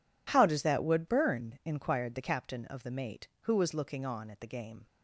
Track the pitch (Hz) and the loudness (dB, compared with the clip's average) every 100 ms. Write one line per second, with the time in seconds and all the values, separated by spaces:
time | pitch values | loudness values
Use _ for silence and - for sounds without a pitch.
0 | _ _ - 285 196 151 156 143 160 165 | _ _ 2 6 6 6 2 2 4 2
1 | 165 254 302 120 113 127 - 147 - 131 | 2 2 2 0 -6 -8 -6 -4 -2 -2
2 | 120 120 - 139 - 123 113 135 120 127 | -2 -6 -4 -4 -4 -10 -8 -10 -6 -6
3 | 123 - - _ - 220 175 156 143 135 | -6 -10 -16 _ 0 2 2 -2 -4 -6
4 | 135 113 107 104 110 123 110 110 107 _ | -6 -6 -10 -12 -10 -8 -10 -14 -20 _